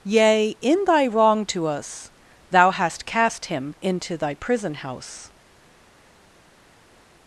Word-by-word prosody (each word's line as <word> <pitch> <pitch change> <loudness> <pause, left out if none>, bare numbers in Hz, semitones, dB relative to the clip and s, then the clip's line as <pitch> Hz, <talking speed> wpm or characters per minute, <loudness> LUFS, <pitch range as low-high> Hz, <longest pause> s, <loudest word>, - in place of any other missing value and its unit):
Yea, 215 0 +3
in 320 +11 +2
thy 315 -6 +4
wrong 220 -3 +3
to 175 -4 -4
us, 150 -2 -8 0.4
Thou 185 0 +6
hast 175 -3 -4
cast 230 0 -1
Him 150 -3 -8
into 180 -2 -4
thy 155 -2 -4
prison 205 - -4
house! 130 -3 -13
195 Hz, 115 wpm, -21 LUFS, 160-225 Hz, 0.4 s, Thou